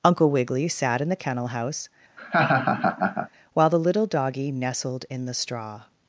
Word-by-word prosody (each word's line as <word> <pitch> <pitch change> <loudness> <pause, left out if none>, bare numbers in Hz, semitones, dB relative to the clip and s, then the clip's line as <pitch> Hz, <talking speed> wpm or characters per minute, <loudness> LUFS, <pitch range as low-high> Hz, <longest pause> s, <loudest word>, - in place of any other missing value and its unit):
Uncle 170 -3 +6
Wiggily 130 +2 +1
sat 130 -7 0
in 145 - -2
the 185 - +1
kennel 125 -8 -4
house, 120 +4 -5 1.7
while 160 0 +6
the 170 +1 +4
little 180 +6 +2
doggie 135 -6 -2
nestled 130 -1 -4
in 130 -2 -7
the 125 - -6
straw. 110 -4 -5
135 Hz, 150 wpm, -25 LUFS, 125-160 Hz, 1.7 s, Uncle